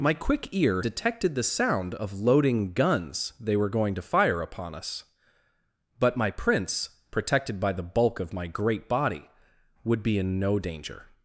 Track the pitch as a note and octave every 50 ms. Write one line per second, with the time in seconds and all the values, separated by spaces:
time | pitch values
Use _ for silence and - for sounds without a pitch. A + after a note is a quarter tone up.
0 | C3+ D3 D#3+ D#3+ - - C#4+ - - - - G3 E3 A2+ F#2 F#2 F2+ A#2 - -
1 | - A#3 A#3 A#3 - F3 D3 B2+ A2+ - - - A#3+ B3+ D#3 G2 F2+ F2+ - -
2 | A2 G2 G#2 G2 G#2 A#2+ C3 D3 C#3+ C3+ A#2+ A2+ G2+ F#2 F2+ C3 C3+ F3+ E3+ G#2
3 | E2+ D2+ - - - - - _ A#2 G#2+ G#2+ G#2 G#2 G2+ F#2+ A2+ G#2+ G#2 F#2+ F#2
4 | F2 - - F3+ G3+ D3+ F2+ E2+ D#2+ - - - F2+ E2+ D#2 D#2+ - - - -
5 | - _ _ _ _ _ _ _ _ _ _ _ _ _ _ _ _ _ _ _
6 | B2+ B2 - B2+ A2 G2+ - - - A#3 A#3 C3+ F#2 - - - - - _ _
7 | _ _ - A2+ G#2 - C#3+ C3+ - - G#2+ F#2 G#2 G2 F#2+ F2 F2+ F2 - A#2
8 | A#2+ A2+ - - F#2 E2+ - F#2 F2 E2+ D#2+ - G#2 A2+ A2 F#2+ - - A#2+ C3
9 | D3 B2 F2+ D2 - _ _ _ _ _ _ _ _ _ _ _ _ A2+ A#2 A2+
10 | G#2 A2+ G#2+ G2 F#2+ F#2+ F#2 F#2+ G2 G2 G#2 G#2 - F2+ E2 D2+ - - G#1+ G1+
11 | - - _ _